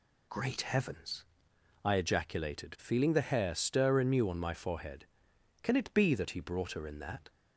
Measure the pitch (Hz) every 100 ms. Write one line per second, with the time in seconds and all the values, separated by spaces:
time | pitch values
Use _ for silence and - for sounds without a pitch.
0 | _ _ _ - 131 - - 131 - -
1 | - - - _ _ _ _ _ 104 98
2 | 87 95 82 87 78 71 73 - - 120
3 | 147 156 - 127 95 120 - 135 135 135
4 | 127 131 101 85 85 80 95 82 78 69
5 | - _ _ _ _ _ - 262 - -
6 | 196 113 85 90 - 90 87 87 76 73
7 | 73 - - _ _